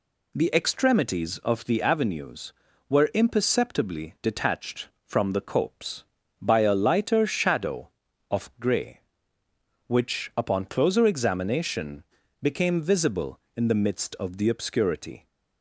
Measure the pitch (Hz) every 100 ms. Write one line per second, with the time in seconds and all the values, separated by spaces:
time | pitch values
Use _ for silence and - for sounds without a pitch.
0 | _ _ _ 139 165 165 - - 262 233
1 | 123 90 82 95 - 113 - 113 107 160
2 | 117 78 67 64 - _ _ _ _ 143
3 | 151 208 233 220 - - 240 - 107 78
4 | 80 _ 113 110 127 87 - - - _
5 | _ 120 98 98 - - - _ - -
6 | _ _ _ _ 104 113 107 98 107 175
7 | 208 220 214 - 190 143 87 65 - _
8 | _ _ _ 101 - _ 120 113 57 -
9 | _ _ _ _ _ _ _ _ _ 123
10 | 123 - - - - 95 95 - 156 196
11 | 226 156 117 92 95 123 - - 76 71
12 | - _ _ _ 143 143 180 175 156 196
13 | 156 90 69 - _ - 117 107 101 98
14 | - - 95 92 104 113 - 127 98 78
15 | 78 60 _ _ _ _